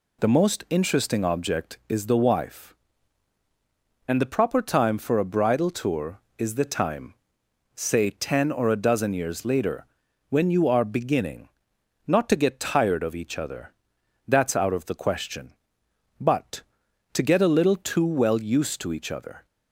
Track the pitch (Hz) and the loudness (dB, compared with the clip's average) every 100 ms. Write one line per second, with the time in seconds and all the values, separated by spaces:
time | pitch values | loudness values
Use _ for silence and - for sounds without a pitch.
0 | _ _ 110 135 202 - - 175 185 143 | _ _ 2 4 4 0 -2 0 2 0
1 | - 110 90 85 87 82 - - _ 110 | 0 0 0 -2 -2 -4 -4 -20 _ -4
2 | 104 120 120 95 65 - - _ _ _ | 0 2 4 2 -2 -14 -20 _ _ _
3 | _ _ _ _ _ _ _ _ _ _ | _ _ _ _ _ _ _ _ _ _
4 | - 127 127 - 233 262 233 156 113 107 | -2 0 0 2 2 0 0 2 2 0
5 | - 113 95 107 107 131 175 - 104 80 | -2 -2 0 0 0 0 -2 -2 -4 -4
6 | 76 101 _ - 113 113 143 - 87 73 | -6 -12 _ -8 -6 -4 -4 -2 -2 -4
7 | 64 _ _ _ _ _ _ - - 120 | -14 _ _ _ _ _ _ -10 0 2
8 | 104 - - 139 147 - 117 110 113 117 | 2 -2 -2 0 0 0 0 2 2 2
9 | 107 90 82 85 113 135 98 69 - _ | 0 -2 -4 -6 -2 0 -2 -6 -12 _
10 | _ _ _ 139 180 175 156 123 107 117 | _ _ _ 0 2 2 2 2 0 -4
11 | 123 143 87 60 58 _ _ _ _ _ | -2 -2 -2 -10 -20 _ _ _ _ _
12 | - 196 233 185 143 - - 143 110 87 | 0 0 2 2 2 0 -2 2 2 0
13 | 80 85 - - 76 64 60 _ _ _ | -4 -8 -8 -8 -8 -10 -14 _ _ _
14 | _ _ - 135 - - 95 92 - 90 | _ _ 0 2 2 0 0 -2 -4 -4
15 | - 87 - - 65 _ _ _ _ _ | -2 -4 -8 -12 -14 _ _ _ _ _
16 | _ _ 139 139 - - _ _ _ _ | _ _ 0 0 -4 -18 _ _ _ _
17 | _ - 135 180 190 151 180 196 - - | _ -2 2 4 4 4 4 0 0 0
18 | 165 151 113 113 110 131 151 - 85 80 | 0 2 2 2 0 0 0 -6 -6 -6
19 | - 69 - - _ _ _ | -8 -10 -12 -18 _ _ _